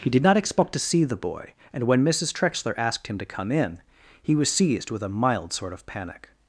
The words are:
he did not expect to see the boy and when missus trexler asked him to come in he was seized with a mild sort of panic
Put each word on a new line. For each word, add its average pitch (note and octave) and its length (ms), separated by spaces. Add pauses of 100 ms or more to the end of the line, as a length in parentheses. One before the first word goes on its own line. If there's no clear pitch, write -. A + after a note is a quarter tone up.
he B2+ 60
did C3 140
not F#3+ 160
expect - 340
to D3 80
see E3+ 240
the A2+ 140
boy E2 340 (220)
and B2 100
when B2+ 180
missus D#3 300
trexler - 460
asked A#2 300
him G#2 100
to - 80
come G2 260
in G#2+ 300 (400)
he D3+ 120
was D3 160
seized C3+ 400
with G#2+ 120
a G2 80
mild G#2 420
sort F2+ 220
of - 120
panic - 440 (180)